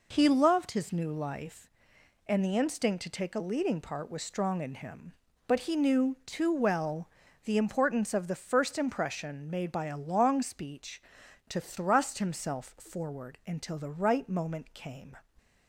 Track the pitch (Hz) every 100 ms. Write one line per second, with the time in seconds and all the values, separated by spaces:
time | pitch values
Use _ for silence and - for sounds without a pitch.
0 | _ - 294 262 302 359 - 214 165 175
1 | 160 151 143 143 156 - - _ _ _
2 | _ _ - 202 190 202 294 - 226 185
3 | 170 - 185 220 180 247 370 175 - 143
4 | 160 165 - - 190 185 135 135 127 -
5 | 175 - _ _ - 254 - 320 277 262
6 | 262 262 - - 330 311 226 175 156 156
7 | 170 _ _ _ - 214 214 - 277 240
8 | 208 208 175 185 - 254 269 - 277 -
9 | 147 - 151 143 147 180 175 170 156 147
10 | 147 190 254 277 247 - 143 143 - -
11 | - - - - _ 175 - - 175 247
12 | 277 - 190 160 - 131 - - - 175
13 | 156 139 123 - - 165 - 156 147 156
14 | 202 262 254 185 165 160 - - 151 131
15 | - 135 _ _ _ _